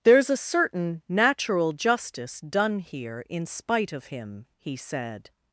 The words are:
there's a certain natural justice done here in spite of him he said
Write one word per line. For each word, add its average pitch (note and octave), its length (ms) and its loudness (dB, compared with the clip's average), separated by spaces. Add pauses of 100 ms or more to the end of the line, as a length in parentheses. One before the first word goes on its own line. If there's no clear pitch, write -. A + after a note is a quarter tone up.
there's B3+ 260 8
a C#4 80 2
certain F3 680 -2
natural F#3 640 2
justice D3+ 680 -2
done G3+ 380 -2
here A#2+ 500 -10
in E3 160 -4
spite A3 480 -4
of C#3 120 -10
him G#2+ 520 -12
he C#3 200 -8
said A#2 540 -8 (220)